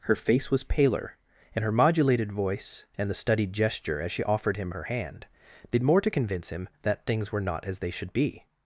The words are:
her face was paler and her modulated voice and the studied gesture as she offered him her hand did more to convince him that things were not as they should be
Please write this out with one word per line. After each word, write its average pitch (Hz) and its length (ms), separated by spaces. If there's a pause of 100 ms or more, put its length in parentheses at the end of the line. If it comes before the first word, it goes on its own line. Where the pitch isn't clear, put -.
her 110 140
face - 360
was 135 120
paler - 540 (380)
and 107 100
her 107 60
modulated 127 600
voice 98 540 (120)
and 101 120
the 98 60
studied 110 380
gesture 101 480
as 87 100
she - 120
offered 104 340
him 92 140
her 87 120
hand 95 460 (440)
did 120 120
more 156 180
to 208 100
convince 101 400
him 90 200 (140)
that 104 220
things 110 260
were 104 100
not 90 240
as 95 140
they 87 120
should - 220
be - 320 (200)